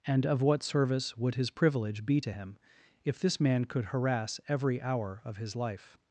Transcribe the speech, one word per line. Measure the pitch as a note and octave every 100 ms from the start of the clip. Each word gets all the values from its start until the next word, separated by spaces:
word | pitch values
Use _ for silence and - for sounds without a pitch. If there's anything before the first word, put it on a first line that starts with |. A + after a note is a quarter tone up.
And | - C3+
of | C#3 C#3
what | C#3 D3
service | - D3 C3 C3 -
would | A2+ B2
his | A#2 B2
privilege | - E3 C#3 G#2+ G#2
be | A2 C#3+
to | A#2+
him, | G2+ G2 G#2 _ _ _ _
if | D3+ -
this | F#3 -
man | C#3+ B2+
could | A#2+ C3+
harass | G#2 C3 C3 A#2+ A2 - -
every | C#3+ C#3 B2
hour | B2 B2+ G2+ G2
of | A#2+ G2
his | A2
life? | A#2+ A#2+ G2 - - _